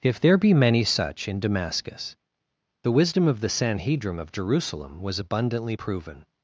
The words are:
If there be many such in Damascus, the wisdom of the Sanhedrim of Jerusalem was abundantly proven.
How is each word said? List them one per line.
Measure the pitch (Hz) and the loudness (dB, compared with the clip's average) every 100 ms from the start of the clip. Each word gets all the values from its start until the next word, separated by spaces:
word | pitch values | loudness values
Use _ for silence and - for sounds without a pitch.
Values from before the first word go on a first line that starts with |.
If | 131 117 | 0 2
there | 160 185 | 4 6
be | 214 | 6
many | 165 120 117 | 6 6 4
such | 110 - 78 - - | 2 -2 -4 -6 -8
in | 98 | -4
Damascus, | 104 98 90 - - - - - _ _ _ _ _ _ | 0 0 -2 -6 -10 -14 -16 -16 _ _ _ _ _ _
the | 120 | 0
wisdom | 120 170 190 165 | 2 2 2 2
of | 113 | 2
the | 110 | -2
Sanhedrim | - 120 101 85 156 104 85 | 0 -2 0 -2 -2 -2 -6
of | 80 | -8
Jerusalem | - 95 151 - 80 69 76 | -6 0 0 -2 -10 -12 -8
was | 98 95 | -6 -6
abundantly | 87 107 120 117 113 | -4 -2 0 -2 -4
proven. | 110 - 95 80 71 - _ | -6 -4 -6 -8 -18 -20 _